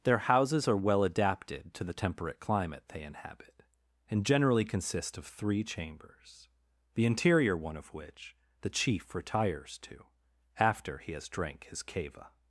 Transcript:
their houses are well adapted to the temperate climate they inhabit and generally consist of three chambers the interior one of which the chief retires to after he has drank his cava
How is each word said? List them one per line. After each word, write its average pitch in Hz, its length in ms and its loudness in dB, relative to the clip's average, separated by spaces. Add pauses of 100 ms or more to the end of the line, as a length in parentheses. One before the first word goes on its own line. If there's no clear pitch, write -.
their 123 140 6
houses 131 500 2
are 101 200 2
well 101 160 6
adapted 90 720 0
to - 80 -8
the 87 100 -6
temperate 87 460 -4
climate 90 480 -2
they - 160 -10
inhabit - 580 -16 (480)
and 104 160 0
generally 135 400 4
consist - 520 -4
of - 100 -12
three 104 360 0
chambers - 840 -12 (480)
the 113 100 4
interior 117 500 4
one 78 220 -6
of - 160 -14
which - 420 -14 (260)
the - 100 -4
chief - 420 0
retires 90 640 -2
to - 260 -18 (520)
after 110 400 2
he - 140 -10
has 73 180 -8
drank 76 360 -6
his - 180 -12
cava - 480 -8 (180)